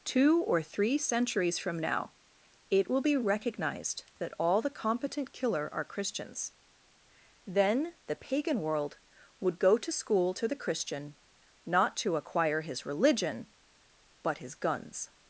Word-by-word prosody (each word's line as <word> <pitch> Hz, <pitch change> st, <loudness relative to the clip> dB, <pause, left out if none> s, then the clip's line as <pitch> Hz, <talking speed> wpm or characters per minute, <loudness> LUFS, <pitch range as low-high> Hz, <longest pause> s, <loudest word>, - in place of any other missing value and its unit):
Two 295 Hz, +6 st, +5 dB
or 170 Hz, -, +2 dB
three 205 Hz, -, +1 dB
centuries 235 Hz, -, +1 dB
from 175 Hz, -3 st, -3 dB
now 160 Hz, -, -2 dB, 0.6 s
it 390 Hz, -1 st, +4 dB
will 265 Hz, +1 st, +2 dB
be 295 Hz, 0 st, +3 dB
recognized 215 Hz, 0 st, -1 dB
that -, -, -5 dB
all 175 Hz, +6 st, +3 dB
the 285 Hz, -, -1 dB
competent 270 Hz, +4 st, -3 dB
killer 190 Hz, -, -1 dB
are 155 Hz, -, -2 dB
Christians; 200 Hz, +5 st, -5 dB, 0.9 s
then 210 Hz, -, +2 dB
the 150 Hz, -, -3 dB
pagan 285 Hz, -1 st, -1 dB
world 150 Hz, -2 st, -2 dB, 0.4 s
would 180 Hz, -2 st, 0 dB
go 190 Hz, +3 st, +7 dB
to 330 Hz, +8 st, -5 dB
school 185 Hz, -, +2 dB
to 225 Hz, -, -1 dB
the 285 Hz, -, -3 dB
Christian 145 Hz, -, -4 dB, 0.5 s
not -, -, +4 dB
to 165 Hz, -, +1 dB
acquire 155 Hz, 0 st, +1 dB
his 150 Hz, -5 st, -7 dB
religion, 265 Hz, -, +2 dB, 0.7 s
but -, -, -1 dB
his -, -, -11 dB
guns. -, -, -3 dB
205 Hz, 140 wpm, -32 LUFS, 165-270 Hz, 0.9 s, go